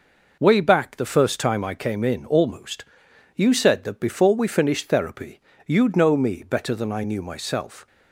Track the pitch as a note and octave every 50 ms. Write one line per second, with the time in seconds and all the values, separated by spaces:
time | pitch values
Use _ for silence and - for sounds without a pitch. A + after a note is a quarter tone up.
0 | _ _ _ _ _ _ _ _ C3+ F#3+ A3+ G#3+ D#3+ F3+ F#3+ D#3 B2+ _ - -
1 | B2 - - D3+ C3+ A#2+ - - - B2 A2 G#2 G2 F#2 F#2 _ - A#2+ G#2+ G2+
2 | A2+ B2+ A#2+ - - - - D#3+ E3+ A#2+ - - - - - - - _ _ _
3 | _ _ _ _ _ _ _ - F#3 B3 B3 - - F#3 A2+ F#2 - - G#2 _
4 | - A#2 - - F#3 G3 G#3+ A3+ A#3 G3+ - - D3+ C#3+ D3 - - - D#3+ A#2+
5 | F2 D2+ - - - - - _ _ _ _ _ _ - C#3+ G3+ B3 A#3+ F3+ F#3
6 | E3 D#3 D3+ C#3+ C3 A#2 F#2 E2 - - B2+ A2+ - - A#2+ G#2+ A#2 G#2+ G#2 G#2+
7 | G#2 G#2 G#2+ G2+ F2 F2+ D#2+ D2+ - - - A2 D2 - - - - _ _ _
8 | _ _